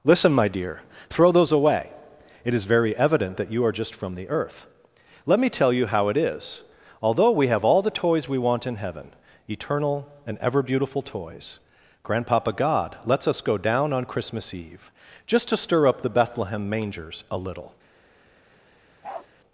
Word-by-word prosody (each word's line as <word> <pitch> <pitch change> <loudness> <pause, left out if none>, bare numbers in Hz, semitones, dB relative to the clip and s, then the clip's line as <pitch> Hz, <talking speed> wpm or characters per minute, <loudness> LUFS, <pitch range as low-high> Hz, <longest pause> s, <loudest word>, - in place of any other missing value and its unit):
"Listen, 170 +2 +6
my 115 -6 +4
dear, 95 -2 -6 0.3
throw 170 +2 +6
those 175 -3 +5
away. 150 0 +3 0.5
It 120 0 -1
is 110 -5 -1
very 115 0 +3
evident 125 -9 +1
that 110 - -5
you 120 +2 0
are 110 - +2
just 115 +1 -5
from 100 -5 -9
the 90 +1 -12
earth. - - -4 0.6
Let 210 - +4
me 260 - +3
tell 130 - +2
you 125 -1 +1
how 105 -1 +1
it 105 - -1
is. - - -3 0.4
Although 115 - +4
we 140 - +2
have 110 -2 +1
all 185 - +6
the 215 +2 -1
toys 165 -8 0
we 135 - -1
want 120 -1 0
in 125 -3 -5
heaven, 90 -6 -10 0.4
eternal 145 +6 -3 0.2
and 110 -2 -8
ever 135 +3 +1
beautiful 135 +1 -2
toys, - - -10 0.4
Grandpapa 115 +1 0
God - - -1
lets - - +1
us - - +1
go - - 0
down 120 +10 0
on 130 -1 -1
Christmas 110 -5 -5
Eve 85 -3 -15 0.4
just 235 +1 +2
to 220 - +2
stir 165 -6 +2
up 130 - +3
the 125 - -2
Bethlehem 115 -4 -1
mangers 100 -6 -6
a - - -4
little. 90 -1 -11
120 Hz, 175 wpm, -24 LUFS, 105-145 Hz, 0.6 s, Listen